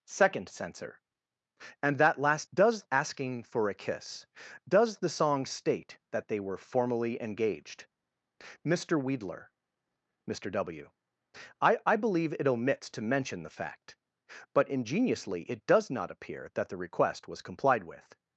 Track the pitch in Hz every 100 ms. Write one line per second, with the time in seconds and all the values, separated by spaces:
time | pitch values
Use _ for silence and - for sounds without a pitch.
0 | _ - 190 139 92 - 90 - - -
1 | _ _ _ _ _ _ - - 143 135
2 | 156 127 143 151 - - 214 220 _ 135
3 | 156 - 131 123 110 120 104 95 - 85
4 | - - - - - - - 185 233 202
5 | 170 - 156 139 131 - - 104 - -
6 | _ 110 - 107 98 92 - 127 123 120
7 | 117 120 113 104 110 78 - - - _
8 | _ _ _ _ - - 147 170 - 160
9 | 135 135 95 - - _ _ _ _ _
10 | _ _ - 107 104 101 90 78 71 _
11 | _ _ _ - - _ 156 220 - 214
12 | 226 175 160 147 139 120 127 127 - -
13 | 110 139 131 92 78 - 78 - - -
14 | _ _ _ - - 143 135 135 110 175
15 | 247 110 - 90 - 117 - 196 208 123
16 | 87 80 - 69 131 - 101 95 87 -
17 | 120 - - 85 - 92 135 120 85 73
18 | _ - _